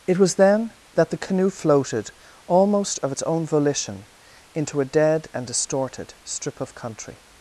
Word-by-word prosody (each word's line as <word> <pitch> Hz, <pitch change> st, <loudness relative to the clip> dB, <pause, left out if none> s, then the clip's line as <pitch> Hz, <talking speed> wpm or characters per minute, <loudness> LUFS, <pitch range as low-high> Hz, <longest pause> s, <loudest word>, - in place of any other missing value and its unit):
It 185 Hz, -1 st, +2 dB
was 190 Hz, -4 st, +4 dB
then 205 Hz, +3 st, +4 dB, 0.2 s
that 165 Hz, -3 st, +4 dB
the 175 Hz, -, -5 dB
canoe 190 Hz, +3 st, 0 dB
floated 140 Hz, -, 0 dB, 0.4 s
almost 200 Hz, +2 st, +3 dB
of 135 Hz, -, -1 dB
its 135 Hz, -, -5 dB
own 165 Hz, 0 st, -1 dB
volition 145 Hz, -10 st, -1 dB, 0.5 s
into 150 Hz, -2 st, -2 dB
a -, -, 0 dB
dead 155 Hz, +3 st, +2 dB
and 125 Hz, -, -6 dB
distorted 130 Hz, +2 st, -3 dB
strip -, -, -7 dB
of -, -, -9 dB
country. -, -, -13 dB
155 Hz, 160 wpm, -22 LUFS, 140-190 Hz, 0.5 s, was